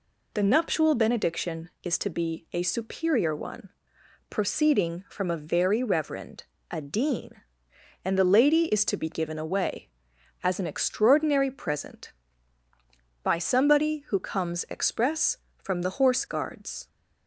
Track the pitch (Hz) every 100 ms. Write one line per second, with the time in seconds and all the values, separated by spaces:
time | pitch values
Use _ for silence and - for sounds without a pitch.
0 | _ _ _ - 202 277 330 - 311 254
1 | 220 240 175 - 180 165 165 _ 175 175
2 | 185 165 165 165 _ 175 180 - 220 -
3 | 330 277 165 151 - - - _ _ _
4 | _ _ _ - 202 - 302 226 170 170
5 | - - 185 165 151 175 180 220 247 165
6 | - 107 87 - - _ _ 170 143 190
7 | 294 208 - - _ _ _ _ - _
8 | 190 190 185 202 277 320 339 214 - 165
9 | 160 - 156 156 156 190 170 - _ _
10 | _ _ _ _ 180 185 175 - - -
11 | 214 294 302 277 269 269 - 151 - -
12 | - _ _ _ _ _ _ _ _ _
13 | _ _ 196 175 - 247 285 294 302 302
14 | - 190 - 202 175 170 - 175 - -
15 | 254 320 - - _ _ - 180 180 -
16 | 262 254 - 156 135 - - - - _
17 | _ _